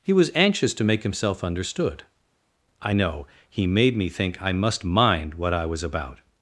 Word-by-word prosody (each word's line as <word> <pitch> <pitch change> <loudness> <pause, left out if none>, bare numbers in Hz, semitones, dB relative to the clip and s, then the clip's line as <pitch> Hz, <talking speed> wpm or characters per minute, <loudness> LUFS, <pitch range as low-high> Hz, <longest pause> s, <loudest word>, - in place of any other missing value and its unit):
"He 195 - +2
was 180 -3 +5
anxious 195 +5 +4
to - - -3
make 110 0 +2
himself 100 -1 -3
understood. 90 +1 -4 0.8
I 105 - -1
know 80 -8 -1 0.2
he 100 - -2
made 115 +7 +4
me 95 -5 -1
think 90 +1 -4
I 95 0 -1
must 110 +4 -1
mind 90 -5 +3
what 90 +1 -2
I 85 -2 -1
was 80 -1 -5
about!" - - -7
95 Hz, 185 wpm, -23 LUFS, 90-110 Hz, 0.8 s, was